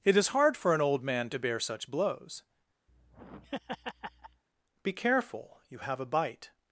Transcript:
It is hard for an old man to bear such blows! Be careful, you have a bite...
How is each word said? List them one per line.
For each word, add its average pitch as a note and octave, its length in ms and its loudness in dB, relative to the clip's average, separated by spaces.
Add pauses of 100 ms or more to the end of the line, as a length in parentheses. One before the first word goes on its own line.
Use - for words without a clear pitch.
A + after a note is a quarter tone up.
It G3 140 6
is G3+ 120 4
hard C#4+ 280 4
for F3 160 4
an D#3 80 2
old C#3+ 220 2
man B2 260 -2
to C3+ 80 -6
bear A#2 220 -2
such A2+ 320 -6
blows! D#3+ 540 -4 (2500)
Be F#3+ 100 -2
careful, A#3+ 680 -2 (100)
you B2+ 80 -14
have C3+ 220 -4
a C3 60 -4
bite... C#3+ 440 -2 (220)